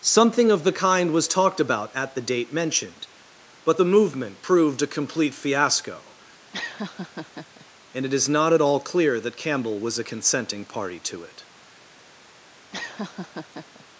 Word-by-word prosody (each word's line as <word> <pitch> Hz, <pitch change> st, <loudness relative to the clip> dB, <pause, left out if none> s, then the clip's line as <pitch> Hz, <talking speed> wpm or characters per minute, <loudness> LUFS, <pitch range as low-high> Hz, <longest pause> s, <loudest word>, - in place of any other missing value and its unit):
Something 230 Hz, +1 st, +5 dB
of 205 Hz, -3 st, +3 dB
the 190 Hz, -, +3 dB
kind 185 Hz, -2 st, +2 dB
was 165 Hz, 0 st, +2 dB
talked 185 Hz, +2 st, +2 dB
about 110 Hz, -6 st, -1 dB
at 135 Hz, 0 st, -5 dB
the 130 Hz, -, -6 dB
date 120 Hz, +3 st, -4 dB
mentioned, 165 Hz, -2 st, -2 dB, 0.6 s
but 160 Hz, +2 st, +2 dB
the 185 Hz, -, +4 dB
movement 145 Hz, -, +1 dB
proved 160 Hz, -7 st, +2 dB
a -, -, 0 dB
complete 150 Hz, 0 st, -2 dB
fiasco, 140 Hz, -1 st, 0 dB, 1.8 s
and 130 Hz, +1 st, -5 dB
it 135 Hz, -, -7 dB
is 135 Hz, 0 st, +2 dB
not 155 Hz, +2 st, +3 dB
at 165 Hz, -, +5 dB
all 145 Hz, -1 st, +3 dB
clear 155 Hz, -6 st, 0 dB
that 120 Hz, +2 st, -8 dB
Campbell 125 Hz, -9 st, -3 dB
was 115 Hz, 0 st, -3 dB
a 115 Hz, -, -5 dB
consenting 105 Hz, -2 st, -1 dB
party 90 Hz, -4 st, -9 dB
to -, -, -8 dB
it. -, -, -19 dB
145 Hz, 140 wpm, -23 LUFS, 125-170 Hz, 1.8 s, Something